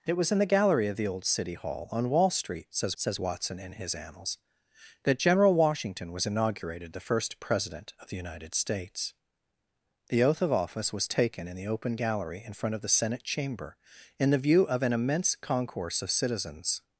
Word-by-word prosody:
"It 170 +1 0
was 175 0 +2
in 205 - +3
the 205 - +5
gallery 195 - +4
of 100 - -4
the 110 -2 -1
old 95 -1 -6
City 90 0 +1
Hall, - - -7
on 120 +2 -1
Wall 175 +7 +5
Street," - - -3
says - - -1
says - - -2
Watson 90 0 -4
in 95 -1 -12
his - - -4
Annals, - - -7 0.7
"that 135 -2 +3
General 185 +5 +6
Washington 125 - +1
was 90 +2 -1
inaugurated 95 -6 -3
the - - -8
first - - -2
President - - -3
of - - -20
the - - -7
United 85 -2 -11
States. 100 -4 -2 0.9
The 120 0 +4
oath 155 +6 +3
of 180 - +2
office 110 -1 0
was 100 -1 0
taken 115 -8 0
in 90 - -10
the 95 +2 -9
open 115 +2 -3
gallery 105 -6 -3
in 110 -3 -12
front 110 +2 -3
of 110 - -8
the - - -7
Senate 115 +2 +4
Chamber, 135 -7 -5 0.4
in 135 - +4
the 145 - +5
view 155 +8 +6
of 125 +1 -1
an 125 -2 +2
immense 140 +10 +2
concourse 120 - -3
of 95 - -1
citizens. 95 - 0
115 Hz, 200 wpm, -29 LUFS, 95-145 Hz, 0.9 s, General